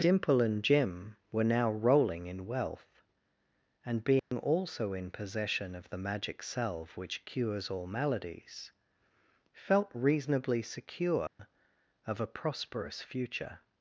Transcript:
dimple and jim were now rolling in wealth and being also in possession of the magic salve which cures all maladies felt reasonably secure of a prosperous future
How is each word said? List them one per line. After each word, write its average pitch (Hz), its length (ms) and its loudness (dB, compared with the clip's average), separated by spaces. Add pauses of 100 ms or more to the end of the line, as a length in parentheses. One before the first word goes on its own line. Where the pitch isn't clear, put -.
dimple 165 400 6
and 107 220 2
jim 107 520 2 (160)
were 110 120 2
now 117 260 4
rolling 110 560 4
in 92 220 -6
wealth 104 560 -6 (800)
and 117 200 -2
being 135 340 2
also 143 540 0
in 92 180 -4
possession 101 640 -4
of 87 160 -12
the 92 80 -6
magic 101 420 -4
salve 90 560 -4
which - 300 -8
cures 107 460 -4
all 90 160 -4
maladies 101 840 -4 (840)
felt 202 420 2
reasonably 131 680 2
secure 139 840 -4 (580)
of 107 160 -4
a 98 60 -2
prosperous - 720 -6
future 120 600 -8 (200)